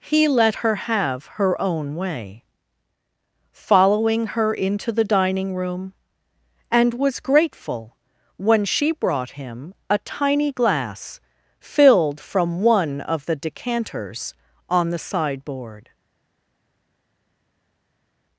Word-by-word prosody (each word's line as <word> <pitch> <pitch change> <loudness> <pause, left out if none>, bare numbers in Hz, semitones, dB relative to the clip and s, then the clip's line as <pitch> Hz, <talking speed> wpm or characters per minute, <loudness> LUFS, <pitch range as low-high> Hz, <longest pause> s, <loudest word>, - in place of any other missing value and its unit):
He 310 0 +3
let 230 -7 +4
her 225 -2 0
have 195 - -2
her 190 -3 +1
own 155 -6 -2
way, 120 - -7 1.1
following 220 +4 +3
her 220 -1 0
into 205 +4 -2
the 225 0 +2
dining 190 -2 0
room, 185 +1 -5 0.8
and 240 0 +4
was 275 +1 -1
grateful 270 - 0 0.4
when 215 +2 +3
she 295 - +1
brought 125 - -2
him 135 +5 -11 0.2
a 205 - +4
tiny 285 0 -1
glass 240 -3 -2 0.4
filled 180 - +5
from 175 -1 -2
one 185 -12 +2
of 160 -3 -4
the 165 - -1
decanters 230 - -6 0.4
on 175 -2 +2
the 170 -1 -3
sideboard. 135 - -6
190 Hz, 105 wpm, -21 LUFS, 160-230 Hz, 1.1 s, filled